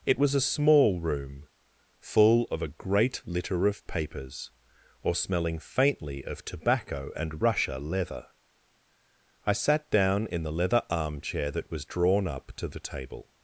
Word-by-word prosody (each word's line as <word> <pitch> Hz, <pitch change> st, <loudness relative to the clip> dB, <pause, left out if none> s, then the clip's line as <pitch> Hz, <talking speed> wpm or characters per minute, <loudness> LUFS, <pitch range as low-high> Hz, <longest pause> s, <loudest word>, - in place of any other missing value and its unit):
It 130 Hz, -, +3 dB
was 145 Hz, 0 st, +3 dB
a 140 Hz, -, +4 dB
small 140 Hz, -, +5 dB
room, 70 Hz, -3 st, -5 dB, 0.5 s
full 115 Hz, +2 st, +5 dB
of 80 Hz, -, -3 dB
a 80 Hz, -, -1 dB
great 100 Hz, -, 0 dB
litter 90 Hz, +2 st, -1 dB
of 105 Hz, 0 st, -1 dB
papers, 70 Hz, -5 st, -6 dB, 0.5 s
or 85 Hz, -, +1 dB
smelling 85 Hz, -2 st, 0 dB
faintly 75 Hz, -, 0 dB
of -, -, -8 dB
tobacco 70 Hz, -1 st, -1 dB
and 80 Hz, -1 st, -4 dB
Russia 65 Hz, -, +2 dB
leather. 85 Hz, +6 st, -4 dB, 1.2 s
I 105 Hz, -, +3 dB
sat 150 Hz, +7 st, +1 dB
down 100 Hz, +1 st, +3 dB
in 85 Hz, -2 st, -4 dB
the 80 Hz, -, -4 dB
leather 90 Hz, +9 st, +2 dB
armchair 75 Hz, -3 st, -2 dB
that -, -, -6 dB
was -, -, -5 dB
drawn 95 Hz, +2 st, +2 dB
up 65 Hz, -5 st, -7 dB
to -, -, -4 dB
the -, -, -9 dB
table. 65 Hz, -1 st, -9 dB
90 Hz, 150 wpm, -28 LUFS, 75-110 Hz, 1.2 s, small